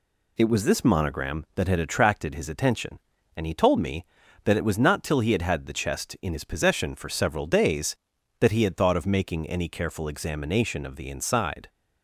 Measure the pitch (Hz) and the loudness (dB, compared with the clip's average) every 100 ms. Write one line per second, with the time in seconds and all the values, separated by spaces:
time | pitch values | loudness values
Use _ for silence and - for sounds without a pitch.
0 | _ _ _ - 113 113 120 220 120 82 | _ _ _ 0 2 4 2 4 4 4
1 | 73 71 67 78 - - 92 87 80 - | 2 -2 -4 -6 -6 -4 0 0 0 4
2 | 110 101 76 71 71 76 135 110 - - | 4 4 -6 -8 -10 -2 0 0 -6 -14
3 | _ _ _ - 80 82 233 294 73 76 | _ _ _ -8 -6 2 4 4 -2 -6
4 | - _ _ _ - 104 101 98 147 196 | -12 _ _ _ 2 2 2 2 2 2
5 | - 143 113 95 85 82 69 73 - 69 | 0 0 2 0 0 -2 -4 -6 -4 -6
6 | - - - 78 - 82 85 - 73 67 | -8 -8 -6 -6 -8 0 0 0 -6 -6
7 | 73 - 90 76 76 190 180 76 76 - | -10 -2 -2 -2 0 2 2 0 -4 -8
8 | _ _ _ _ 117 107 101 - 92 90 | _ _ _ _ 2 4 0 4 2 4
9 | 98 98 92 82 78 87 85 - 82 - | 2 0 0 -6 -4 -4 -6 -4 -6 -4
10 | 78 73 82 76 73 104 117 - 67 67 | -8 -6 -6 -6 -2 0 0 -4 -8 -10
11 | 67 67 - 120 87 - - _ _ _ | -12 -8 -2 -2 -2 -6 -16 _ _ _